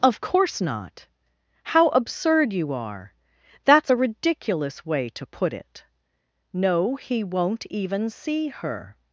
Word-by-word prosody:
'Of 260 -4 +5
course 370 -1 +1
not 110 - -6 0.6
how 325 0 +5
absurd 300 - +2
you 160 -6 -2
are! 105 -6 -8 0.5
That's 290 0 +8
a 255 - +6
ridiculous 220 - -2
way 140 -6 -1
to - - -11
put - - -3
it. - - -13 0.7
No 185 +6 +1
he 240 -6 -3
won't 185 +3 -2
even 200 +2 -3
see 305 +6 -4
her.' 270 - -8
210 Hz, 130 wpm, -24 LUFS, 165-275 Hz, 0.7 s, That's